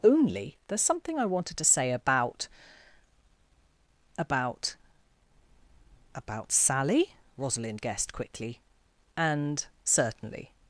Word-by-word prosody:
Only 230 Hz, -, +4 dB
there's 205 Hz, +2 st, -1 dB
something 335 Hz, -2 st, +1 dB
I 250 Hz, -, +2 dB
wanted 180 Hz, -4 st, -3 dB
to 155 Hz, -, -2 dB
say 130 Hz, -4 st, +7 dB
about... 125 Hz, -1 st, 0 dB, 1.7 s
about...." -, -, -2 dB, 1.4 s
"About -, -, -10 dB
Sally?" 240 Hz, -, +4 dB, 0.2 s
Rosalind 115 Hz, -5 st, -4 dB
guessed -, -, -3 dB
quickly, 115 Hz, +2 st, -10 dB, 0.5 s
and 150 Hz, -3 st, -1 dB, 0.2 s
certainly. -, -, 0 dB
150 Hz, 90 wpm, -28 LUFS, -, 1.7 s, say